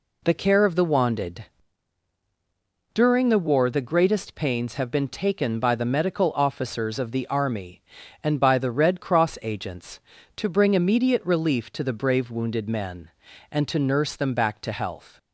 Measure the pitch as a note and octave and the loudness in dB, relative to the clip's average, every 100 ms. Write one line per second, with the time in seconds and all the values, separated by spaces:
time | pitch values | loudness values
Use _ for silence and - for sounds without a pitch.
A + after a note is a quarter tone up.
0 | _ _ D#3+ E3+ G3 G3 G#3 E3+ F3 C#3+ | _ _ -2 0 2 4 4 2 2 2
1 | B2 A2 F2+ F2 - _ _ _ _ _ | 2 0 -4 -8 -16 _ _ _ _ _
2 | _ _ _ _ _ _ _ _ _ - | _ _ _ _ _ _ _ _ _ 2
3 | B3 B3 B3+ A3 D#3+ C#3 B2+ C3+ A#2+ E3+ | 2 4 2 2 2 2 2 0 0 2
4 | F#3 G#3 - - D3+ A#2+ A#2+ - B2 C#3+ | 2 0 -4 -6 -2 -2 -4 -4 -4 -2
5 | C#3 - G3+ G3 B2+ A2+ B2 A#2 A#2+ C#3 | -4 -2 -4 -2 -2 0 0 0 0 0
6 | F3+ - F3+ - C#3+ - C3 - A2 A2 | -2 0 -2 2 -2 -2 -8 -4 -4 -4
7 | A#2 C3 - C#3+ C#3 A2 F2+ F2+ _ - | -4 -4 -2 -2 -2 -4 -8 -18 _ -20
8 | - - D#3 D3 C3 C3 B2+ A#2+ D#3+ F#3 | -20 -6 -2 2 4 4 0 2 2 0
9 | - E3+ E3 - A2+ G#2 G2 F2+ - - | 2 2 2 0 -6 -6 -8 -12 -16 -20
10 | _ - - - G3+ F3 G3+ G3 F3 A3+ | _ -20 -20 -6 -2 2 4 4 4 2
11 | B3+ B3+ E3+ E3+ D#3+ B2+ - - C3 A2+ | 2 0 0 0 2 0 -2 -6 -4 -2
12 | C3+ B2+ A#2+ A2+ A#2 A2+ G#2 A2 F#2+ F2+ | 0 0 0 -4 -2 -2 -2 -4 -4 -10
13 | D#2+ _ - - - D3+ C#3+ D#3+ C3+ C#3 | -18 _ -20 -20 -6 -4 -2 0 2 0
14 | D3+ - C3+ B2 A2 - - G#2 G2+ E2 | -2 -2 -2 0 -2 -2 -8 -6 -6 -8
15 | - _ _ | -18 _ _